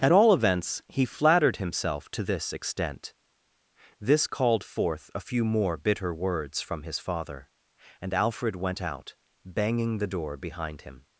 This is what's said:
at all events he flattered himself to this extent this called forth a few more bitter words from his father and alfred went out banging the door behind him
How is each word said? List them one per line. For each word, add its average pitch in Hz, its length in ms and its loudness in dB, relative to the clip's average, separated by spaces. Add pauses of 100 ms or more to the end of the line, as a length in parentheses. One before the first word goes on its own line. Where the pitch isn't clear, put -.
at 139 120 6
all 214 200 8
events 104 560 2
he 135 160 0
flattered 151 540 4
himself 82 540 -4
to 107 120 -4
this 92 300 -2
extent - 600 -6 (840)
this 135 260 2
called 117 380 0
forth 85 500 -4
a 90 60 -4
few 120 260 -2
more 107 320 2
bitter 92 380 -2
words 82 480 -4
from 78 220 -8
his 78 160 -8
father 78 500 -6 (500)
and 95 140 -6
alfred 107 420 0
went 92 240 -2
out 78 360 -8 (280)
banging 110 540 -2
the 98 160 -2
door 78 240 -4
behind 78 460 -8
him 65 240 -16 (140)